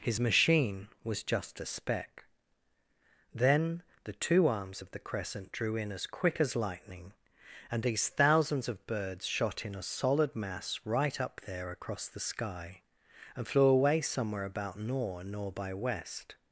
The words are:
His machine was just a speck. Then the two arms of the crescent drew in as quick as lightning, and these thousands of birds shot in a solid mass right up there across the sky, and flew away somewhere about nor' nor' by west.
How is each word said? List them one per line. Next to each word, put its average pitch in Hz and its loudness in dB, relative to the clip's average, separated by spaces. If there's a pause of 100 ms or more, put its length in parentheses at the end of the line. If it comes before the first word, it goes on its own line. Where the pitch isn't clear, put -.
His 110 0
machine 113 4 (160)
was 113 -2
just - -2
a - -4
speck. - -4 (1080)
Then 156 4 (220)
the 104 -8
two 170 4
arms 98 -2
of 92 -12
the - -10
crescent 98 -6
drew 110 -2
in 107 -2
as 95 -6
quick - -2
as 143 2
lightning, 92 -4 (580)
and 117 0
these 113 0
thousands 147 4
of 104 -8
birds 95 -4
shot - -2
in 104 -4
a 98 -6
solid 139 0
mass 98 -6
right 131 0
up - -6
there 92 -6
across - -8
the - -12
sky, 90 -6 (520)
and 120 -6
flew 139 6
away 135 6
somewhere 107 -2
about 98 -6
nor' 107 -2
nor' 101 -6
by 95 -4
west. 98 -4 (160)